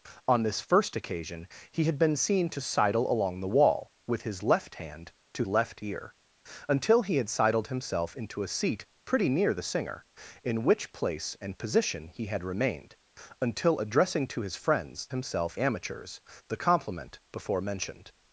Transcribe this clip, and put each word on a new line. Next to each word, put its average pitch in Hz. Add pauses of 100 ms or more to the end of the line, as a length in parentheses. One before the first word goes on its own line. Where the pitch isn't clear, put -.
(260)
On 120
this 110
first -
occasion 85 (220)
he -
had 147
been 156
seen 180
to 139
sidle 107
along 95
the 95
wall, 131 (160)
with 117
his 98
left 147
hand 80 (220)
to -
left 107
ear, - (540)
until 220
he 180
had 113
sidled 113
himself 95
into 107
a 92
seat - (220)
pretty 220
near 139
the 87
singer, - (400)
in 113
which -
place -
and 98
position 104
he 110
had 98
remained, 92 (460)
until 156
addressing 135
to -
his 98
friends 82
himself 95
amateurs - (260)
the 113
compliment 101 (120)
before 101
mentioned. 98 (220)